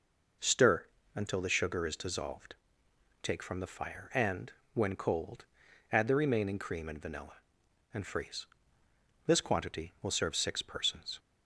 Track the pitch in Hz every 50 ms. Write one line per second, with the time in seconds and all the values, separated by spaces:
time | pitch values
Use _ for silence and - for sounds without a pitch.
0 | _ _ _ _ _ _ _ _ - - - - 135 110 85 - - _ _ _
1 | _ _ _ - 101 - - 95 90 90 - - - 92 - 90 85 80 78 -
2 | - 92 82 - 73 71 64 - - - - _ _ _ _ _ _ _ _ _
3 | _ _ _ _ - - 90 82 - - - 92 92 - - - 76 78 - -
4 | - - - 135 117 101 92 92 120 - - _ _ _ _ 120 107 95 98 -
5 | - 117 92 82 80 98 117 - - _ _ _ - - - - _ _ - 110
6 | 110 117 135 143 151 143 120 110 104 98 98 95 - - 95 82 78 78 78 76
7 | - 80 76 73 71 - - - _ _ _ _ _ _ _ _ _ _ - 110
8 | 95 - - 82 82 - - - - _ _ _ _ _ _ _ _ _ _ _
9 | _ _ _ _ _ - 165 - - - 101 85 - 87 - 85 80 82 _ _
10 | - 98 - - - 82 - - - 85 - - - - - - - - - -
11 | - - - - _ _ _ _ _